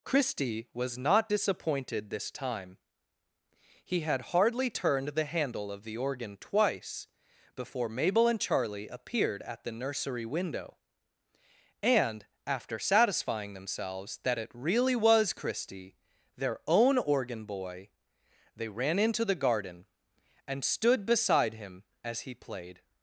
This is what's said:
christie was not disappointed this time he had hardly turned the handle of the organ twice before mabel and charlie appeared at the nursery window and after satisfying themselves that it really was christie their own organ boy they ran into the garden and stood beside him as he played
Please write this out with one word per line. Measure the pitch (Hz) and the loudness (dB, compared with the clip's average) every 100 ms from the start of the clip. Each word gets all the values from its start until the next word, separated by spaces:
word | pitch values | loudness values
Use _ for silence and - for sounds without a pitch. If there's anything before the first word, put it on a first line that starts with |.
christie | - 269 277 - 131 110 113 | 2 2 2 -2 -2 -2 -6
was | 120 127 120 | -4 -4 0
not | 131 208 220 | 4 4 4
disappointed | 208 - 185 - 139 127 110 104 | -2 0 -2 0 -2 -2 -6 -4
this | 107 - | -6 -6
time | - 131 107 92 92 _ _ _ _ _ _ _ _ _ _ | -6 -4 -4 -8 -16 _ _ _ _ _ _ _ _ _ _
he | _ 180 | _ -2
had | 156 131 123 | 0 -2 2
hardly | 175 220 233 262 | 4 4 2 -2
turned | - 170 135 139 | 0 0 0 0
the | 147 | -2
handle | 147 165 139 113 101 | -2 -2 -2 -2 -6
of | 101 | -8
the | 110 110 | -8 -4
organ | 135 131 110 101 | -2 -2 -8 -10
twice | - 202 196 95 - - - _ _ _ _ | -2 2 2 0 -10 -12 -14 _ _ _ _
before | - 120 131 113 | -10 -6 -2 -2
mabel | 117 165 202 233 | 0 2 4 4
and | 226 | 2
charlie | - 151 113 104 104 | 2 2 0 -4 -8
appeared | 123 - 240 143 101 | -10 -4 0 0 0
at | - 117 | -6 -6
the | 120 | -6
nursery | 113 131 139 143 123 | -4 -4 -4 -4 -4
window | 113 151 185 110 - _ _ _ _ _ _ _ _ _ _ _ | -2 -2 -2 -4 -8 _ _ _ _ _ _ _ _ _ _ _
and | 220 240 123 107 - _ - | 2 4 2 -2 -12 _ -4
after | 131 - 110 | -4 -4 -6
satisfying | - 202 233 - - 110 101 | 2 4 4 2 -2 -2 -4
themselves | 95 98 - 95 95 101 - | -8 -10 -6 -4 -6 -8 -4
that | 127 117 | -2 -2
it | 110 | -6
really | 120 143 220 262 | -6 0 2 2
was | 247 220 226 220 | 4 6 6 4
christie | - 127 101 - 98 92 _ _ _ _ - | -2 -4 -4 -8 -12 -12 _ _ _ _ -4
their | 131 113 | -4 -4
own | - 175 254 262 | 2 6 6 4
organ | 147 139 123 113 | 2 2 0 -6
boy | 107 98 92 90 98 _ _ _ _ _ _ | -6 -6 -6 -8 -14 _ _ _ _ _ _
they | - 113 | -8 -6
ran | 101 135 180 | -2 0 2
into | 226 220 | 2 0
the | 208 | 0
garden | 175 131 113 95 87 - _ _ _ _ _ - | 2 2 2 -2 -12 -20 _ _ _ _ _ -8
and | 139 | -4
stood | - - 233 247 | -4 2 4 4
beside | - - - 151 117 | 2 0 4 4 4
him | 110 101 92 _ _ | -2 -12 -12 _ _
as | 120 117 | -8 -8
he | 135 | -10
played | 120 - 101 90 92 _ _ | -12 -10 -10 -10 -16 _ _